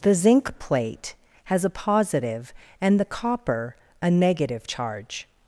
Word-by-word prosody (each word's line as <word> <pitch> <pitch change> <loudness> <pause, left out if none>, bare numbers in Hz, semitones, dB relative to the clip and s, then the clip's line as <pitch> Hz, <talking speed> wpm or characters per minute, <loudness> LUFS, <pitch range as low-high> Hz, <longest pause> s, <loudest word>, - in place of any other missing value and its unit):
The 200 - +6
zinc 230 +9 +5
plate 120 -8 -3 0.3
has 185 0 0
a 195 - +2
positive 140 - -1 0.3
and 195 +2 +4
the 200 - +1
copper 225 - -4 0.3
a 175 - +2
negative 160 -10 +2
charge. 110 -3 -7
175 Hz, 130 wpm, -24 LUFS, -, 0.3 s, The